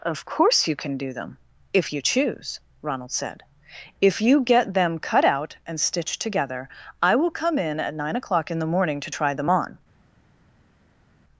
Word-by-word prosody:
"Of - - -4
course 455 - +4
you 155 - 0
can 140 -1 -6
do 135 -1 -6
them, - - -10 0.4
if 185 -6 +2
you 145 - -3
choose," 260 - 0 0.2
Ronald 130 -4 -6
said. - - -4 0.6
"If 195 0 +5
you 260 +6 +5
get 240 -5 +3
them 175 -3 +2
cut - - +2
out 140 +3 +1
and 165 -1 -7
stitched 165 +1 0
together, 135 - -3 0.3
I 180 - +6
will 330 +7 +3
come 330 -2 -1
in 155 -2 -3
at - - -3
nine 150 +5 -4
o'clock 180 -10 -1
in 170 - -4
the 160 0 -2
morning 175 -6 +1
to - - -8
try 145 -2 -1
them 145 +5 -1
on. 180 -1 +1
165 Hz, 180 wpm, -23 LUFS, 145-200 Hz, 0.6 s, I